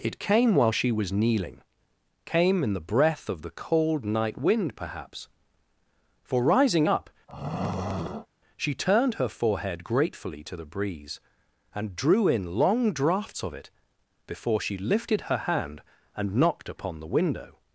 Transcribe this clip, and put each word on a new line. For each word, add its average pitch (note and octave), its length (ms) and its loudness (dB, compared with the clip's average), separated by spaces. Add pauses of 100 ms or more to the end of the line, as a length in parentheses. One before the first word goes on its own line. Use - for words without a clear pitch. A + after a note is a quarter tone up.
It - 160 -4
came A3+ 380 4
while A#2+ 160 6
she B2 200 0
was G#2 220 0
kneeling G2+ 480 0 (640)
came F3+ 380 2
in G#2+ 100 0
the F2 140 -6
breath D3 420 2
of F2 120 -6
the D#2+ 80 -8
cold D#3+ 560 0
night A2 320 0
wind, F#3 380 0
perhaps; E2 520 -12 (960)
for, B2 200 0
rising F3 440 4
up, F3+ 260 0 (1500)
she - 160 -2
turned A3 420 2
her C3 120 0
forehead F#2+ 560 -2
gratefully A2+ 600 -2
to - 120 -10
the E2 100 -8
breeze, D#2+ 540 -6 (540)
and G#2 220 -4
drew F#3+ 320 4
in F#2+ 280 0
long G#3 360 4
draughts E3 520 -2
of E2+ 100 -6
it C#2+ 180 -12 (540)
before G#2+ 340 -2
she G2+ 180 -4
lifted F3 440 0
her - 240 -2
hand E2+ 360 -4 (340)
and G2+ 200 -2
knocked D3+ 320 2
upon E2 340 -8
the D#2+ 120 -8
window. C#3 460 -2 (140)